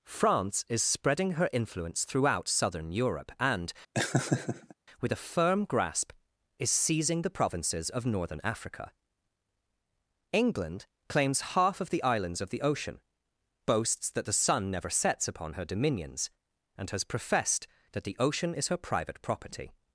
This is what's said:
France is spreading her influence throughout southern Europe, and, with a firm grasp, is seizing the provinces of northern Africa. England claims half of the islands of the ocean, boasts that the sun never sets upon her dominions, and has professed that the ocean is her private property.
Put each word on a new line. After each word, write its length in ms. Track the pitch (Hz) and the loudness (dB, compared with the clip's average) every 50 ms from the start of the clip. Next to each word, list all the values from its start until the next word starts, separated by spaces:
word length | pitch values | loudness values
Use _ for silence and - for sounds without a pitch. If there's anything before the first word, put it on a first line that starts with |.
| _ | _
France 600 | - - - - 220 190 117 95 101 - - - | -14 -2 4 4 6 6 4 2 0 -2 -4 -2
is 160 | _ 117 113 - | _ 0 0 2
spreading 480 | - - - - 139 143 - 190 190 | 0 0 2 2 2 2 2 0 0
her 180 | 170 143 180 - - | 2 0 0 2 2
influence 520 | 120 113 - - 92 82 85 - - - | 0 -2 0 -4 -6 -6 -4 -2 -4 -4
throughout 420 | - - 135 135 143 113 90 - | 0 2 4 4 4 2 2 0
southern 440 | - - - 127 101 87 82 80 82 | 0 0 2 2 0 0 -2 -6 -2
Europe, 400 | 85 107 127 123 87 73 67 - - - | 0 0 0 0 0 -2 -6 -10 -4 0
and, 320 | 123 135 123 92 85 82 - - - _ _ 107 - - - 131 - - 143 - - - - - - _ - _ _ - - - | 0 2 2 0 -2 -6 -8 -12 -20 _ _ -2 -2 2 2 2 4 4 0 0 0 -6 -8 -8 -12 _ -20 _ _ -20 -8 -4
with 100 | - 117 | -2 -2
a 120 | 120 - - | -2 -2 -4
firm 420 | - - 175 165 175 190 202 208 | -4 0 2 2 4 2 2 0
grasp, 460 | - - 117 92 80 - - - - - - _ _ _ _ _ _ _ | 0 2 2 2 2 0 -4 -4 -4 -8 -20 _ _ _ _ _ _ _
is 120 | _ 123 113 | _ -2 0
seizing 520 | - - - - 160 156 156 151 170 170 | 2 2 2 2 2 2 2 2 0 0
the 80 | 165 185 | 0 -2
provinces 600 | _ - 123 95 - 87 80 - - 82 82 - | _ 2 0 2 2 -2 -2 -2 -2 -2 -4 -2
of 160 | - 123 117 | -4 -2 0
northern 340 | 131 107 95 85 82 78 76 - | 0 0 0 0 -2 -4 -4 -4
Africa. 480 | 104 110 - - 85 - - - - _ _ _ _ _ _ _ _ _ _ _ _ _ _ _ _ _ _ _ _ _ _ _ _ _ _ _ _ | -4 -4 -4 -10 -14 -12 -12 -14 -14 _ _ _ _ _ _ _ _ _ _ _ _ _ _ _ _ _ _ _ _ _ _ _ _ _ _ _ _
England 540 | - 202 247 240 - 107 87 78 85 101 - _ _ _ _ | 2 4 4 4 2 0 -2 -4 -6 -10 -12 _ _ _ _
claims 460 | _ - 156 139 135 139 - - - - | _ 2 2 4 4 2 0 -2 2 4
half 260 | 190 180 190 190 - | 4 4 4 2 -2
of 100 | 190 - | -4 -2
the 120 | - 165 | -2 0
islands 400 | - 127 120 107 92 87 87 - | 2 2 2 2 0 -2 -4 -6
of 80 | 98 - | -4 -4
the 120 | - - | -4 0
ocean, 400 | - 147 147 - - - - - _ _ _ _ _ _ _ _ _ _ _ _ _ | 0 0 0 0 -4 -8 -10 -12 _ _ _ _ _ _ _ _ _ _ _ _ _
boasts 440 | - 120 110 113 - - - - - | 4 4 4 4 2 -2 -2 -4 -4
that 160 | - 117 - | -4 -4 -2
the 60 | 110 | 0
sun 400 | 104 - - - 156 120 98 98 | 0 2 4 4 2 2 2 0
never 180 | 95 90 - 87 | -2 -2 -2 -2
sets 380 | - - - 190 135 - - | -2 2 2 2 2 2 -2
upon 260 | - 95 - 82 78 76 | -6 -4 -6 -8 -6 -6
her 120 | 98 87 | -6 -6
dominions, 640 | - 92 101 131 156 139 95 78 67 65 - - - _ _ _ _ _ _ _ _ _ | -4 -2 0 2 2 0 0 -4 -8 -6 -8 -8 -8 _ _ _ _ _ _ _ _ _
and 120 | - 98 95 | -8 -6 -4
has 140 | - 98 - | -4 -4 -4
professed 640 | _ - 113 - - 214 180 110 - - - - - _ _ _ _ | _ -4 -6 0 2 0 2 2 0 -2 -2 -4 -12 _ _ _ _
that 120 | - 104 - | -10 -6 -6
the 120 | 104 - | -6 -2
ocean 360 | - 123 147 147 - - 170 | 0 0 0 2 0 -4 -4
is 180 | 170 147 - - | -2 -4 -2 -2
her 80 | 180 | -4
private 440 | - - - 117 87 80 - 80 - | -4 -2 -2 -2 -2 -2 -4 -10 -10
property. 520 | - - 113 - - - - - 67 - - _ _ _ | -4 -4 -4 -4 -4 -12 -10 -10 -12 -12 -14 _ _ _